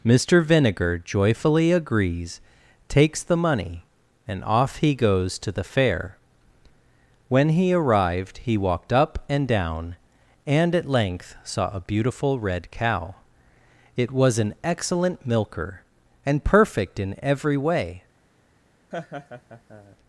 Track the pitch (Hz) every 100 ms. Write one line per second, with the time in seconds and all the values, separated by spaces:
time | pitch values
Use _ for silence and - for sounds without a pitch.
0 | 110 123 - 175 156 160 127 90 87 87
1 | - 101 98 117 160 156 165 180 151 110
2 | 92 85 85 - - _ _ _ _ 139
3 | 156 - - 170 170 127 87 85 _ _
4 | _ _ - 95 - 110 135 - 156 135
5 | 113 95 92 - - 95 92 - 131 85
6 | 92 - _ _ _ _ _ _ _ _
7 | _ _ _ 127 156 160 185 180 147 104
8 | 90 90 95 - - 107 95 87 - 123
9 | 156 - - 143 131 107 82 80 85 87
10 | _ _ _ _ - 143 175 170 139 131
11 | 98 90 - - - - 92 98 90 104
12 | 117 - 143 135 104 90 - - 117 98
13 | 85 - _ _ _ _ _ _ _ -
14 | 120 131 131 113 104 - 160 175 - 175
15 | 180 160 127 113 104 - 82 95 _ _
16 | _ _ 139 143 - 208 220 - 95 -
17 | 98 101 139 139 151 143 143 170 87 87
18 | _ _ _ _ _ _ _ _ _ 175
19 | - 143 143 123 _ 117 _ 107 101 98